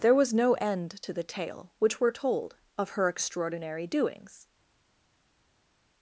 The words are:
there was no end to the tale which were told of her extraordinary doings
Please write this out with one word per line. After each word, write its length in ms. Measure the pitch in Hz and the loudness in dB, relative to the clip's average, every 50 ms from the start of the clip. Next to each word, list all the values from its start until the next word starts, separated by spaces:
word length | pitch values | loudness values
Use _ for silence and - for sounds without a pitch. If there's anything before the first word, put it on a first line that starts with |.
there 140 | - 226 254 | 6 6 6
was 180 | 277 277 247 220 | 6 6 4 4
no 200 | 226 240 254 240 | 4 4 4 2
end 480 | - - 214 196 180 175 170 - - | 2 0 -2 -2 -2 -4 -8 -10 -10
to 120 | - - | -10 -8
the 120 | 196 - 170 | -6 -6 -8
tale 480 | - - 202 170 - - - - - _ _ | -8 -8 -8 -8 -8 -8 -12 -16 -20 _ _
which 200 | 214 220 220 - | 2 2 2 2
were 140 | 247 233 | 0 0
told 420 | 233 - - 262 214 151 113 82 - _ _ _ _ | 0 0 -2 0 0 0 -2 -6 -14 _ _ _ _
of 140 | - 196 - | -6 -6 -4
her 180 | - 208 190 180 | -2 0 0 0
extraordinary 800 | 175 - - - - 180 165 165 165 170 165 160 156 160 170 | 0 -2 -8 -6 -4 -4 -4 -4 -4 -6 -8 -8 -8 -8 -6
doings 640 | 170 - 302 262 - - - - - - - - _ _ _ _ _ _ _ _ _ _ _ _ _ _ _ _ _ _ _ _ _ _ _ _ _ _ _ _ _ _ _ | -2 0 0 0 0 -2 -8 -20 -20 -20 -20 -20 _ _ _ _ _ _ _ _ _ _ _ _ _ _ _ _ _ _ _ _ _ _ _ _ _ _ _ _ _ _ _